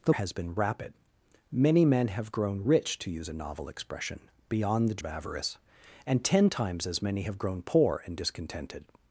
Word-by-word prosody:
The 160 - +5
has 100 - -2
been 85 -3 -7
rapid; - - -2 0.6
many 155 +6 +6
men 125 -5 +5
have 110 +1 -6
grown 100 -2 -2
rich, 155 +6 +3
to - - -7
use 80 -2 -7
a 80 - -9
novel 75 -2 -8
expression, - - -8 0.2
beyond 110 +1 +1
the 105 -2 -5
of 100 - -8
avarice, 80 -1 -5 0.5
and 130 -2 +2
ten 195 +7 +6
times 90 - -3
as 85 -2 -2
many 100 -1 -2
have 100 0 -6
grown 95 -3 -4
poor 155 - +3
and 85 -3 -9
discontented. - - -6
100 Hz, 185 wpm, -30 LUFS, 90-125 Hz, 0.6 s, many